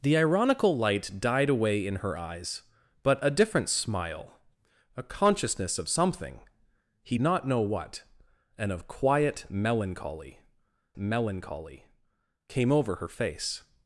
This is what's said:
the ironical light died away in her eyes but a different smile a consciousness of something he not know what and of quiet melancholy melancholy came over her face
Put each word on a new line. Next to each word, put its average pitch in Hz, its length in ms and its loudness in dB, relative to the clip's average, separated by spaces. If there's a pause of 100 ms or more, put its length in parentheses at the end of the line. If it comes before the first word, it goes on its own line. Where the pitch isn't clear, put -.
the 143 140 6
ironical 190 580 4
light 104 440 0
died 131 300 2
away 107 360 2
in 98 120 -2
her 92 200 -4
eyes 85 460 -10 (400)
but 135 180 4
a 143 80 2
different 143 400 2
smile 85 680 -4 (580)
a 131 60 -10
consciousness - 720 0
of 85 100 -6
something 156 600 -2 (560)
he 123 180 -2
not 165 260 2
know 127 140 2
what 101 440 -4 (520)
and 101 140 -4
of 87 160 -6
quiet 143 600 0
melancholy 92 920 -4 (540)
melancholy 95 920 -6 (600)
came 123 240 0
over 120 260 2
her 85 120 -8
face - 560 -6 (200)